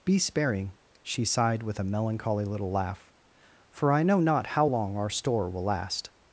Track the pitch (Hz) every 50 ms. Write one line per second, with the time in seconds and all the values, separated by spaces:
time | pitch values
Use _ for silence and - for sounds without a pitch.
0 | _ 175 190 190 - - - 151 151 135 107 95 98 98 92 _ _ _ _ _
1 | _ - - - 117 - - 127 117 113 113 110 113 110 104 - 98 95 104 107
2 | 110 110 110 110 - 113 107 104 104 101 104 101 101 92 95 98 92 87 95 -
3 | - - _ _ _ _ _ _ - - - - _ _ - - 151 143 143 151
4 | 160 185 202 190 165 160 156 131 101 - - 151 151 147 127 117 107 98 101 104
5 | 104 104 - - - 135 120 110 92 87 90 92 90 101 101 87 90 92 - -
6 | - - _ _ _ _